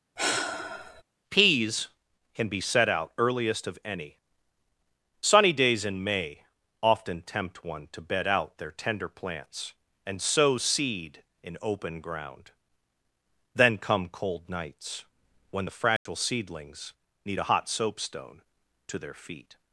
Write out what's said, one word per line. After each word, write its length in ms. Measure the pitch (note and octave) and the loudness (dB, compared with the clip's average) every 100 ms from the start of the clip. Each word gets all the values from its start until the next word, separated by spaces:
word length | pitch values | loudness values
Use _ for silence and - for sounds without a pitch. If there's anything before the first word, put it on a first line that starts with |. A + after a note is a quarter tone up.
| _ - - - - - - - - - _ _ _ | _ -4 -2 0 -2 -6 -10 -12 -14 -20 _ _ _
Peas 580 | G3 G3+ C3+ A2 - - _ _ _ _ | 4 6 4 0 -2 -6 _ _ _ _
can 140 | - A2 | -4 -2
be 120 | G2 | -2
set 280 | - B2 A2 | 2 4 4
out 240 | E2+ D#2+ - | 2 -2 0
earliest 480 | A#2 B2 A2 G#2+ - | 2 2 0 -2 -6
of 120 | F2 | -10
any. 340 | G#2+ F#2 D2+ _ _ _ _ _ _ _ _ _ _ _ | -8 -8 -10 _ _ _ _ _ _ _ _ _ _ _
Sunny 320 | - G#3 G3 | 6 8 8
days 320 | C3+ B2+ A2+ | 6 4 4
in 200 | G2+ F#2+ | 0 -2
May 380 | G2 G2 D#2+ - _ _ _ _ | 0 0 -2 -10 _ _ _ _
often 400 | - - - E2+ | 4 4 2 -8
tempt 420 | - - F2+ - | -4 -4 -4 -8
one 240 | E2+ D#2 D2+ | -10 -10 -12
to 100 | - | -16
bed 260 | D#2+ F#2+ F#2 | -4 -2 2
out 300 | G2 D#2 - | 2 0 -8
their 120 | D#2+ | -12
tender 380 | - A#2+ G#2 F2+ | -6 -4 -4 -6
plants, 680 | - F#2+ D#2+ - - - _ _ _ - | -8 -8 -8 -10 -12 -12 _ _ _ -10
and 160 | G2 | -4
sow 340 | - - D3 B2 | 0 4 4 4
seed 680 | - - C#3 G2+ E2 - _ _ | 0 0 -2 -4 -10 -18 _ _
in 160 | F2+ E2+ | -14 -6
open 400 | A2 G2+ E2+ D#2+ | -4 -4 -4 -8
ground; 520 | D#2+ D#2+ C#2+ C#2 - _ _ _ _ _ _ _ _ _ _ B2 | -8 -8 -8 -14 -20 _ _ _ _ _ _ _ _ _ _ 4
then 200 | B2 G#2 | 4 4
come 320 | - G#2 F2+ | 0 0 0
cold 400 | - G2 E2+ E2+ | -6 -4 -4 -6
nights, 560 | F2+ D#2+ - - - - _ _ _ _ | -8 -8 -12 -12 -12 -14 _ _ _ _
when 160 | G2 | -6
the 80 | F#2 | -6
fragile 460 | - A#2 A2+ - E2+ | 0 2 2 -2 -6
seedlings 760 | - B2 F#2 E2 C#2+ - - _ _ _ | -2 -4 -6 -10 -12 -16 -18 _ _ _
need 160 | G2+ F#2+ | -6 -4
a 140 | E2+ | 2
hot 200 | F#2 - | 2 2
soapstone 720 | - A2 G#2 - D#2 B1+ E2 _ _ _ _ - | -2 -2 -2 -10 -10 -14 -20 _ _ _ _ -12
to 100 | F2 | -10
their 180 | D2+ | -10
feet. 420 | - - G#2 - - _ | -14 -14 -14 -14 -20 _